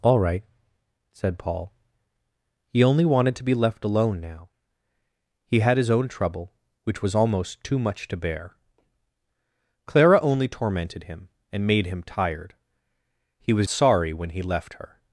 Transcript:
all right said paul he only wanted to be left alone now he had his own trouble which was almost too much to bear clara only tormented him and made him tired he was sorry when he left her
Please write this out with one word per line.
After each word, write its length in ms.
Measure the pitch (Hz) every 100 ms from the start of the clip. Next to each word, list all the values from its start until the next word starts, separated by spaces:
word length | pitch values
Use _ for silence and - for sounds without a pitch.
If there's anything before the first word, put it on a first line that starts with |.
all 160 | 117 127
right 240 | 87 90 - _ _ _ _ _ _
said 260 | - 98 87
paul 360 | 85 85 90 _ _ _ _ _ _ _ _ _ _
he 140 | 120
only 220 | 127 147
wanted 300 | 170 131 127
to 80 | 120
be 100 | 127
left 300 | 123 113 -
alone 360 | 104 104 113 92
now 300 | 82 80 87 _ _ _ _ _ _ _ _ _
he 140 | _ 117
had 180 | 110 127
his 120 | 117
own 180 | 117 131
trouble 460 | - 90 87 87 _ _ _
which 180 | - 104
was 120 | 101
almost 500 | 107 113 98 92 -
too 140 | - 135
much 300 | 110 - -
to 100 | 92
bear 380 | 85 80 85 _ _ _ _ _ _ _ _ _ _ _ _ _
clara 340 | - 151 165 190
only 260 | 156 135 131
tormented 560 | - 110 92 85 -
him 260 | - 82 92 _ _
and 160 | 104 104
made 180 | 107
him 160 | 90 92
tired 540 | - - 90 80 82 _ _ _ _ _ _ _ _ _
he 140 | -
was 140 | 107 101
sorry 440 | - 135 98 82
when 180 | 80 85
he 100 | 87
left 340 | 92 87 -
her 260 | - - _ _